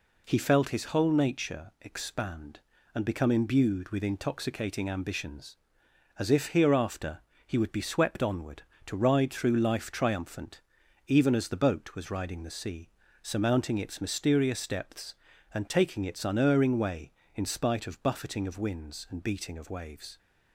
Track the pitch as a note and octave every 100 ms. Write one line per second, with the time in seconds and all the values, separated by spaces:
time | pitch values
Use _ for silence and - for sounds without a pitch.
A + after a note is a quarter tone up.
0 | _ _ - A#2+ - C#3+ C#3 A#2+ - D#3
1 | D#3+ D3+ C3+ - - D#2+ F2+ _ - -
2 | - - G2+ E2 D2 - _ _ _ -
3 | G#2+ A2 B2+ A#2 A2+ C3 B2 F#2+ F#2 G#2
4 | G2+ G2 - - - - G#2+ - G2 F#2
5 | F#2 F#2+ D#2+ C#2+ - - _ _ _ _
6 | _ - G#2+ C#3+ - E3+ D#3 C#3 A2+ -
7 | D#2 D#2 _ _ _ B2 G#2+ G#2 - -
8 | D#3+ - A#2 F2+ D#2 D2 - _ - G2
9 | B2 C#3 C3+ - B2 A#2 A2+ A2+ - -
10 | A#2+ G2 E2 - D#2+ - _ _ _ _
11 | - C#3 C3+ A#2 - G#2 C#3 - - -
12 | - F#2+ F2+ F2 E2 - G#2+ E2 E2+ _
13 | _ _ - A2 A2 B2+ - A2 F#2+ -
14 | G2 - D3 C#3+ C3 A#2+ - F#2+ - -
15 | - - _ - _ G#2+ G2+ F3+ F#3+ -
16 | F#2 - G#2 G#2 C#3 C#3 C3 A#2+ G2+ E2
17 | C#2+ _ _ - G2 - A#2+ A#2 - -
18 | C3+ A#2+ - A2 F#2+ F2+ G#2+ E2+ D2+ -
19 | - E2+ G#2+ G2 - D#2+ D2+ F#2 D#2+ D2+
20 | - - _ _ _